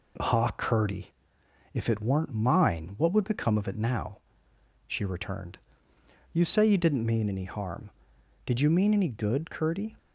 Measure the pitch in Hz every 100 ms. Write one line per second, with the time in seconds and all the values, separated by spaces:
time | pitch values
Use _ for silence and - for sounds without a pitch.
0 | _ - - 117 117 - - 113 107 95
1 | - _ _ _ _ _ _ - - 104
2 | 107 143 160 110 113 170 135 85 82 101
3 | 165 208 196 214 - 107 98 107 113 117
4 | 78 101 _ _ _ _ _ _ _ -
5 | 101 90 - 98 90 - _ _ _ _
6 | - - _ 165 175 - 214 196 170 139
7 | 113 113 104 95 92 104 95 85 107 _
8 | _ _ _ _ - 120 147 170 202 208
9 | 175 110 104 127 165 - 160 185 214 -
10 | _